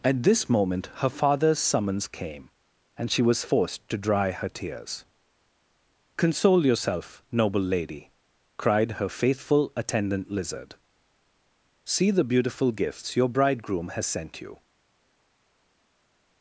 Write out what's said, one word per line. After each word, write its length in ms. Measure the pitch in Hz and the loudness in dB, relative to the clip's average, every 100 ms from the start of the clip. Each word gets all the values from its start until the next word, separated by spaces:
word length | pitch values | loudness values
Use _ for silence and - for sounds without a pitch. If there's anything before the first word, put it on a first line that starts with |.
At 200 | 135 135 | 2 2
this 260 | 131 226 - | 2 2 2
moment 400 | 113 95 90 - | 2 2 0 -6
her 140 | - 131 | -4 -4
father's 500 | - 143 143 160 156 | 2 2 4 2 2
summons 480 | - 123 101 98 - | 0 0 0 -4 -6
came, 420 | - 87 73 65 _ _ _ _ - | -8 -10 -10 -18 _ _ _ _ -8
and 140 | 120 | -4
she 100 | - | 2
was 240 | 117 117 | 4 2
forced 440 | - 131 87 - _ | 2 2 2 -4 _
to 80 | 107 | -4
dry 340 | 101 101 95 | 0 2 0
her 160 | 90 95 | -2 -8
tears. 560 | - 87 62 - - _ _ _ _ _ _ _ _ _ _ _ | -6 -10 -10 -12 -14 _ _ _ _ _ _ _ _ _ _ _
"Console 500 | - 170 156 202 185 | -2 0 2 4 4
yourself, 560 | 139 117 - 87 - - _ | 4 2 0 -4 -8 -20 _
noble 300 | 117 110 101 | 0 2 2
Lady!" 480 | 92 92 78 76 - _ _ _ _ - | 0 -2 -2 -10 -16 _ _ _ _ -2
cried 360 | 120 107 110 | 2 2 0
her 160 | 104 95 | -2 -6
faithful 640 | - 123 131 - 147 147 | 0 0 0 2 2 2
Attendant 560 | - - 117 101 98 95 | -4 -4 -2 0 -2 -2
Lizard. 440 | 101 85 - 65 - _ _ _ _ _ _ _ _ _ _ | -6 -6 -10 -14 -20 _ _ _ _ _ _ _ _ _ _
"See 280 | - - 190 | -8 0 2
the 120 | 190 | 4
beautiful 480 | 127 123 123 - 131 | 4 2 2 0 -2
gifts 460 | 104 82 - - 123 | 0 -4 -4 -4 0
your 120 | 127 | 0
bridegroom 600 | 120 139 139 - 92 87 | 2 2 0 -4 -4 -4
has 180 | - - | -6 -6
sent 320 | - 80 - | -6 -8 -14
you. 200 | - - _ _ _ _ _ _ _ _ _ _ _ _ _ _ _ _ _ _ | -16 -18 _ _ _ _ _ _ _ _ _ _ _ _ _ _ _ _ _ _